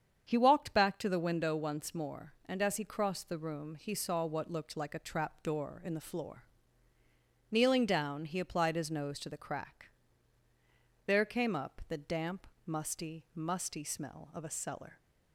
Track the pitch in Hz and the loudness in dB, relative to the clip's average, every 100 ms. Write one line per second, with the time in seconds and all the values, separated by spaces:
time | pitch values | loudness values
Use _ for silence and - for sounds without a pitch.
0 | _ _ - 240 254 294 - 214 196 - | _ _ 0 6 8 8 6 4 4 4
1 | 208 180 170 170 165 156 151 147 - 170 | 0 2 2 2 2 0 0 -2 -4 -4
2 | 143 139 151 - - 185 202 196 202 - | -4 -6 -14 -18 -8 0 0 0 -6 0
3 | 202 175 - 165 160 147 151 156 - 208 | 0 -2 -6 -6 -4 -6 -8 -8 -6 -4
4 | - 170 165 156 156 170 - - 147 151 | 0 0 0 -2 -2 -4 -4 -6 -6 -6
5 | - 165 151 - 165 151 139 165 175 160 | -6 -4 -4 -4 -2 -2 -4 -8 -6 -6
6 | - 175 - 131 - _ _ _ _ _ | -4 -6 -6 -12 -20 _ _ _ _ _
7 | _ _ _ _ _ 226 254 262 220 170 | _ _ _ _ _ 4 6 6 4 2
8 | 147 143 156 180 180 180 165 165 156 156 | 2 -4 -4 -4 -2 2 2 2 0 -2
9 | 143 143 147 147 - 143 - _ - _ | -2 -6 -10 -10 -6 -6 -6 _ -20 _
10 | _ _ _ _ _ _ _ _ _ _ | _ _ _ _ _ _ _ _ _ _
11 | - 202 208 240 240 165 135 - - 160 | 4 4 4 2 0 0 -4 -10 -8 -8
12 | 143 165 165 185 - _ - 156 151 - | -2 -2 -2 -4 -12 _ -6 -4 -4 -6
13 | 160 160 - 165 160 180 - 165 147 - | -8 -10 -12 -6 -4 -2 -4 -8 -8 -8
14 | 143 - - 170 156 - - - - - | -8 -10 -12 -10 -8 -6 -6 -8 -12 -18
15 | _ _ _ | _ _ _